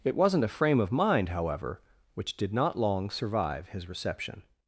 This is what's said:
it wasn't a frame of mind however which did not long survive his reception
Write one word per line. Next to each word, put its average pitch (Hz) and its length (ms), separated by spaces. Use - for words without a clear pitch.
it 127 120
wasn't 180 280
a 110 40
frame 151 320
of 98 120
mind 139 380
however 80 520
which - 240
did 101 160
not 135 240
long 101 320
survive 92 600
his 87 220
reception - 540